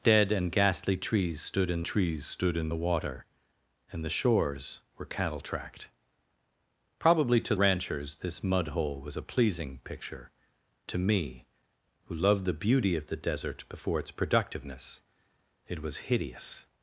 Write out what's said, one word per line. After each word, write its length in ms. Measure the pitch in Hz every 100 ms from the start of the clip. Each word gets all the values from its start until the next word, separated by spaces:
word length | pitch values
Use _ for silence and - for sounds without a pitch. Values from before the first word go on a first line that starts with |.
Dead 280 | 113 107 101
and 200 | 101 90
ghastly 460 | 101 101 92 - 95
trees 440 | - 107 87 78
stood 280 | - 95 90
in 140 | 85
trees 460 | 82 107 90 78 69
stood 300 | - 90 82
in 140 | 80
the 60 | 82
water, 500 | 87 82 76 64 - _ _ _ _ _ _
and 120 | 82
the 60 | 78
shores 680 | - 127 107 76 69 65 - _ _
were 80 | 87
cattle 340 | - 87 76
tracked. 500 | - 78 69 - - _ _ _ _ _ _ _ _ _ _ _
Probably 420 | 160 170 127 120
to 140 | -
ranchers 640 | 98 98 92 - 76 71 -
this 260 | 87 -
mud 260 | 95 92 73
hole 320 | 80 76 71
was 160 | 67 73
a 60 |
pleasing 580 | - - 113 85 69 67
picture, 480 | - 71 - 65 60 _ _ _ _ _ -
to 100 | 90
me, 480 | 92 104 78 - _ _ _ _ _ _ _
who 80 |
loved 300 | 82 95 101
the 100 | 92
beauty 420 | 78 101 135 104 82
of 120 | 73
the 80 | 78
desert 480 | 87 76 76 71 -
before 300 | - - 80
its 120 | 73
productiveness, 880 | - 80 113 107 - 69 65 - - _ _ _ _ _ _ _
it 160 | 82
was 260 | 76 76 -
hideous. 580 | 120 71 - - - - _